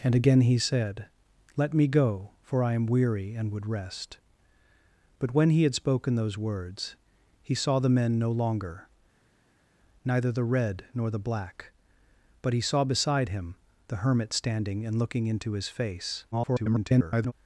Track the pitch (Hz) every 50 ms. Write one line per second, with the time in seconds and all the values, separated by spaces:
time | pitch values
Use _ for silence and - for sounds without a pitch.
0 | - 127 120 127 120 135 131 131 127 120 123 117 - - 139 123 113 104 101 110
1 | 104 _ _ _ _ _ _ _ _ _ _ 143 143 139 151 156 147 139 135 151
2 | 135 120 101 92 98 101 _ _ _ - - 127 123 120 117 117 117 110 120 127
3 | 127 120 110 101 95 98 113 113 110 107 101 107 101 107 113 104 95 95 - -
4 | - _ - _ _ _ _ _ _ _ _ _ _ _ _ _ _ _ _ _
5 | _ _ _ _ 131 123 120 151 156 165 156 165 160 143 120 - _ 139 131 123
6 | - 135 123 117 110 110 98 107 107 110 104 95 90 90 92 - - - - _
7 | _ _ _ _ _ _ _ _ _ - 135 - - 147 135 135 127 131 127 127
8 | 120 117 117 113 117 113 117 117 117 113 113 107 98 87 85 95 - _ _ _
9 | _ _ _ _ _ _ _ _ _ _ _ _ _ _ _ _ _ _ _ _
10 | _ 127 123 127 123 127 117 127 120 117 127 127 120 107 95 92 - _ - 120
11 | 117 113 110 107 104 120 113 107 95 90 - - - - _ _ _ _ _ _
12 | _ _ _ _ _ _ _ _ - 127 120 120 110 - - 143 139 135 135 -
13 | - 151 143 139 131 117 98 101 87 85 90 _ _ _ _ _ _ - 117 92
14 | 104 135 131 117 110 - - - - 127 113 110 107 104 98 104 113 113 110 113
15 | 117 - - 120 113 113 110 104 - 113 104 101 95 - - - 123 107 90 90
16 | - - - - - _ - 117 - - 127 120 110 110 113 113 101 - 127 127
17 | 123 - - 117 110 123 - _ _